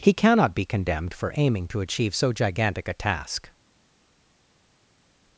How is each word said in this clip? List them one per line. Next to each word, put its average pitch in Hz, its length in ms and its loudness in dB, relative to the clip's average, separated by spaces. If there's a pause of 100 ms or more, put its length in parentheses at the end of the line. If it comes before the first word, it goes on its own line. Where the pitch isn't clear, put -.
He 202 120 6
cannot 208 420 4
be 95 100 0
condemned 87 480 -2
for - 240 -6
aiming 117 300 0
to 104 140 -4
achieve 104 340 -2
so 127 180 0
gigantic 101 540 -2
a 92 60 -6
task. - 580 -6 (1900)